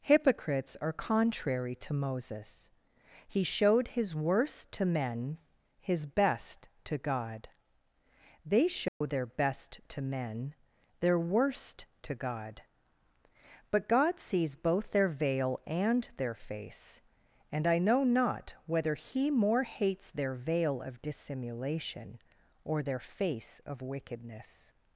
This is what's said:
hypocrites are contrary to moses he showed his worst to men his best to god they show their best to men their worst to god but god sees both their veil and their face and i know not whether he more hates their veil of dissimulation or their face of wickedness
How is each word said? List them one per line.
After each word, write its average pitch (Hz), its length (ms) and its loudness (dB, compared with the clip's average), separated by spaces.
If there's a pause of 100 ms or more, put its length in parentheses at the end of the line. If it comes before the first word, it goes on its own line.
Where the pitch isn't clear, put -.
hypocrites 262 760 4
are 156 120 -2
contrary 135 800 0
to - 180 -6
moses 131 760 -4 (560)
he 196 160 0
showed 220 460 4
his 196 260 -2
worst 180 560 0
to - 140 -2
men 139 520 0 (420)
his 160 280 -2
best - 640 0 (160)
to 151 120 -4
god 117 520 -4 (920)
they 214 240 4
show - 380 -4
their 135 220 -2
best - 520 -2 (100)
to - 120 -6
men 131 540 -4 (460)
their 175 180 4
worst 208 680 0 (160)
to - 140 -6
god 113 480 -6 (1040)
but 208 180 2
god 294 320 4
sees 165 360 0
both 175 340 0
their 196 180 4
veil 135 600 0
and 220 500 0
their 123 160 -2
face - 680 -8 (500)
and 156 160 0
i 170 100 4
know 220 260 4
not 240 520 0 (100)
whether 156 300 0
he 269 340 -2
more 233 320 4
hates 196 480 -2
their 135 240 -2
veil 143 480 0
of 123 220 -10
dissimulation 123 1160 -6 (460)
or 151 160 0
their 131 180 -2
face - 680 -4
of 131 160 -8
wickedness 117 920 -10 (220)